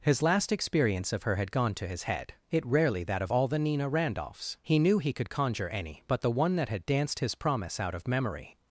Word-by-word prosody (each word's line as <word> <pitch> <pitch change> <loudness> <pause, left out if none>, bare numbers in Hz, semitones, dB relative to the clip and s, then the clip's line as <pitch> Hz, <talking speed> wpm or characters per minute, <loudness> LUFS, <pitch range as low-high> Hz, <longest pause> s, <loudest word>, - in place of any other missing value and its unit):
His 145 -1 +3
last 180 +7 +4
experience 115 - +1
of - - -3
her 105 -4 +1
had 100 -1 -3
gone 120 -5 +1
to 95 - -6
his 90 -1 -6
head: - - -3 0.2
it 160 -4 +1
rarely 140 - +3
that 95 +2 -2
of 95 - -4
all 125 +2 +3
the 155 - 0
Nina 150 -2 0
Randolphs 160 +1 -2
he 155 -1 +3
knew 190 +7 +5
he 145 -5 -1
could - - -5
conjure 135 -6 -1
any 80 -9 -7
but 125 -3 0
the 120 - +2
one 155 +9 +2
that 160 -8 0
had 105 -6 -5
danced 145 +1 +1
his - - -1
promise - - -2
out 90 0 -3
of 85 - -10
memory. 125 -3 -2
130 Hz, 240 wpm, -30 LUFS, 100-155 Hz, 0.2 s, knew